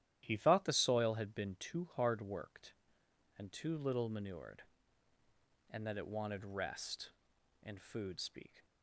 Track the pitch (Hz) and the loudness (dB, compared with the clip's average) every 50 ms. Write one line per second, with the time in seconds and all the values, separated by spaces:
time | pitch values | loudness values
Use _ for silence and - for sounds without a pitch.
0 | _ _ _ _ - - 110 107 - 151 175 196 - - 147 - - - 123 120 | _ _ _ _ -4 -2 -2 4 8 8 8 8 6 2 2 4 6 6 6 6
1 | 117 113 110 110 110 101 107 110 104 101 92 - - - - 165 175 - - - | 6 4 2 0 -2 -2 -2 -2 -2 -2 -4 -6 -8 -4 -4 -4 -4 -4 0 2
2 | 123 120 117 104 107 98 101 82 - - _ - - - - _ _ _ _ _ | 2 2 2 0 -4 -6 -4 -6 -6 -10 _ -20 -20 -20 -20 _ _ _ _ _
3 | _ _ _ _ _ _ _ - 104 95 - - - 156 165 151 139 135 127 123 | _ _ _ _ _ _ _ -10 -10 -10 -8 -6 -4 -2 -2 0 0 2 2 2
4 | 117 113 110 107 101 98 90 80 65 52 50 - - - _ _ _ _ _ _ | 2 0 -2 -2 -4 -4 -6 -8 -10 -12 -14 -16 -20 -20 _ _ _ _ _ _
5 | _ _ _ _ _ _ _ _ _ _ _ _ _ - - 110 107 107 104 104 | _ _ _ _ _ _ _ _ _ _ _ _ _ -12 -10 -6 -4 -4 -4 -4
6 | 85 90 104 107 107 104 104 98 104 101 98 98 92 69 - - - - - - | -4 -4 -4 -2 -2 -2 -4 -4 -6 -4 -2 -2 -2 -2 -4 -8 -8 -8 -8 -8
7 | - - - _ _ _ _ _ _ _ _ _ - 107 104 95 - - - 113 | -10 -16 -16 _ _ _ _ _ _ _ _ _ -12 -12 -12 -12 -12 -8 -6 -4
8 | 104 95 87 - - - _ - 55 - _ - _ _ _ _ | -4 -4 -4 -6 -8 -8 _ -12 -14 -14 _ -20 _ _ _ _